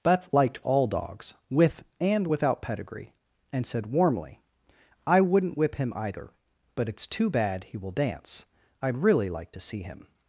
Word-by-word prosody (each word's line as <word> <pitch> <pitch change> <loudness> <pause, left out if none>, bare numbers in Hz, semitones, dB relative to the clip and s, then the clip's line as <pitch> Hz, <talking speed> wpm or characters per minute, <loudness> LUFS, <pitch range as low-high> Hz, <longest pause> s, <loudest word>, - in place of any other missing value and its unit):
Beth 180 +1 +3
liked 140 -3 +4
all 130 0 +3
dogs, 100 - -5
with 160 +4 +4 0.2
and 195 +2 +2
without 155 -3 +1
pedigree, - - -9 0.4
and 125 -3 -2
said 115 -3 -2
warmly: 150 - +1 0.6
"I 180 +3 +7
wouldn't 185 -3 +3
whip 155 -1 +1
him 130 -5 -3
either, 105 -2 -7 0.4
but 120 - -1
it's 110 -1 -5
too 225 0 0
bad 100 - -1
he 110 - -11
will 95 -2 -9
dance. 140 +6 -1 0.4
I'd 130 -2 -1
really 140 - +4
like 85 -1 -9
to 95 - -14
see 100 +1 -1
him." - - -14
135 Hz, 170 wpm, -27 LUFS, 110-175 Hz, 0.6 s, I